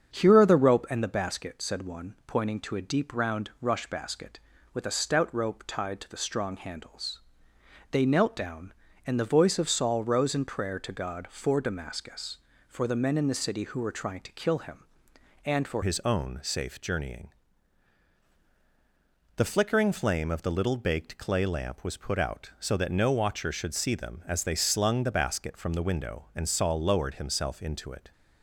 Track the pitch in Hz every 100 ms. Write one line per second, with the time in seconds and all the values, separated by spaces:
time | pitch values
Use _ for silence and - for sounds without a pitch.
0 | _ - 180 220 208 165 131 120 - 120
1 | 110 104 90 - 90 - - 95 92 85
2 | 87 - - 120 107 107 - 101 92 143
3 | 147 120 113 107 104 - 120 113 - 85
4 | - - - - - - _ 123 104 -
5 | - 151 165 117 113 104 - - 98 98
6 | - - - 113 98 92 95 82 - -
7 | - - - _ - _ - - - 139
8 | 131 151 226 - 90 80 92 - - -
9 | - 123 110 147 185 185 160 - 120 117
10 | 110 120 139 143 135 - 98 95 - 98
11 | 90 87 87 - 143 139 131 92 78 -
12 | - - - - _ _ _ - 120 120
13 | 131 151 143 127 - 104 101 131 113 -
14 | 110 92 - - 170 165 - 78 - _
15 | _ - _ _ 147 143 139 113 95 87
16 | 120 101 65 64 - - 64 - - 85
17 | 67 58 71 _ _ _ _ _ _ _
18 | _ _ _ _ _ _ _ _ _ _
19 | _ _ _ - 117 196 202 220 214 -
20 | 117 82 80 82 90 87 104 127 104 80
21 | - - - 95 95 82 64 - 90 -
22 | - 95 65 52 - - - 98 87 90
23 | 117 131 104 - 82 - 85 - 127 117
24 | 58 73 - 87 - 82 - 107 104 123
25 | 123 95 65 - - - 85 85 87 85
26 | 58 58 - 82 80 - 90 80 82 98
27 | 69 - 71 - 69 - 80 73 69 64
28 | - _ _ _